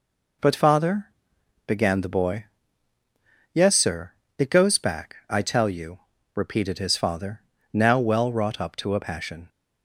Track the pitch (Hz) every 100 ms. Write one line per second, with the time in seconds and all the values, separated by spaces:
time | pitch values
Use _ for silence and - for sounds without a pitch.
0 | _ _ _ _ 143 - 151 151 165 202
1 | - _ _ _ _ _ - 104 104 95
2 | 92 98 90 104 - _ _ _ _ _
3 | _ _ _ _ _ 160 190 185 - 85
4 | 85 _ _ - 135 180 196 - 104 80
5 | - - _ 104 - 127 107 87 80 90
6 | _ _ _ - 95 113 95 90 95 -
7 | 92 85 98 110 _ _ _ 107 110 127
8 | 113 110 123 117 104 - 85 - 101 101
9 | - 80 - 80 85 _ _ _